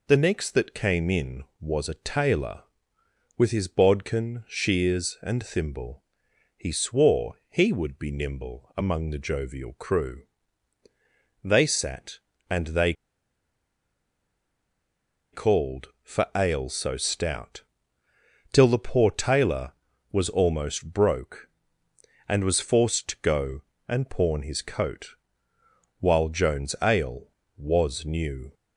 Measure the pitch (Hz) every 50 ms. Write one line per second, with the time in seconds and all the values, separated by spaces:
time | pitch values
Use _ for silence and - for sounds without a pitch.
0 | _ - 143 139 151 175 202 - - - - 131 - - _ - - 101 90 85
1 | 82 87 95 87 69 64 65 65 67 _ _ _ - 76 78 76 71 - 78 _
2 | _ - - 143 143 143 107 76 67 55 50 - _ _ _ _ _ _ _ _
3 | _ _ _ _ _ _ _ - 123 113 120 110 92 90 _ - 95 95 101 98
4 | - - - 113 113 117 120 120 113 _ - - - 110 98 90 90 90 90 90
5 | 87 - - _ - 90 110 104 - - - 90 78 73 67 62 62 60 64 -
6 | _ _ _ _ _ _ _ _ _ _ _ _ - 85 - - - - 117 131
7 | 151 139 82 64 58 58 - _ _ _ - - 180 233 180 98 80 69 69 _
8 | 76 73 71 71 73 69 69 65 64 62 62 60 _ _ _ - 98 95 85 80
9 | 82 78 76 73 - - 78 69 67 64 67 67 64 58 - _ - - 98 85
10 | 71 64 62 65 - _ _ _ _ _ _ _ _ _ _ _ _ _ _ _
11 | _ _ _ _ _ _ _ _ - 92 101 120 156 147 - - - 71 65 -
12 | _ - - - _ _ _ _ _ _ 92 90 82 78 80 85 85 87 82 _
13 | _ _ _ _ _ _ _ _ _ _ _ _ _ _ _ _ _ _ _ _
14 | _ _ _ _ _ _ _ _ _ _ _ _ _ _ _ _ _ _ _ _
15 | _ _ _ _ _ _ _ - - 110 104 87 73 65 65 67 - - _ _
16 | _ - - - - - _ 98 98 90 80 69 65 64 - - - 69 65 -
17 | - - - _ 87 82 71 - - _ _ - _ _ _ _ _ _ _ _
18 | _ _ _ _ _ _ _ _ _ _ - - 131 120 120 117 - - - 131
19 | 113 101 - - - - 131 143 135 95 71 65 65 67 _ _ _ _ _ _
20 | _ _ - 98 90 - - 95 92 87 80 76 73 71 - - - 82 82 101
21 | 104 98 76 64 60 _ - - - _ _ _ _ _ _ _ _ _ _ _
22 | _ _ _ _ _ - 101 101 95 95 87 - - - 123 117 117 113 - -
23 | - - - _ - 82 76 71 69 67 67 69 _ _ _ _ _ - 120 127
24 | 131 _ - - 90 82 76 76 69 73 73 - - - - - 98 71 52 -
25 | - - - _ _ _ _ _ _ _ _ _ _ _ _ _ _ _ _ _
26 | 95 90 82 80 80 80 80 85 92 78 73 69 69 71 - - - 107 113 92
27 | 73 64 62 - - _ _ _ _ _ _ - 71 73 82 87 82 73 69 -
28 | - 78 80 82 82 73 69 65 64 69 _ _ _ _ _